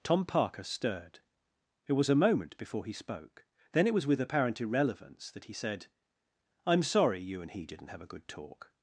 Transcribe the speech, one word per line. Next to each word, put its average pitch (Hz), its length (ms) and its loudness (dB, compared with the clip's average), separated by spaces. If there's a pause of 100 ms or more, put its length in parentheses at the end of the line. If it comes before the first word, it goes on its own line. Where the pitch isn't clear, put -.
Tom 180 220 2
Parker 110 380 0
stirred; 90 560 -6 (680)
it 147 60 0
was 139 160 4
a 139 60 8
moment 143 420 4
before 107 280 -6
he 107 80 -10
spoke, - 520 -12 (260)
then 170 160 4
it 226 80 2
was 165 140 0
with 139 140 4
apparent 127 400 0
irrelevance 113 720 -2
that - 140 -16
he 107 80 -14
said: 104 340 -6 (800)
"I'm 175 180 4
sorry 135 380 2
you 92 200 -6
and 85 100 -10
he 87 140 -8
didn't 78 240 -14
have 87 120 -12
a 85 60 -14
good - 200 -14
talk. - 440 -14 (120)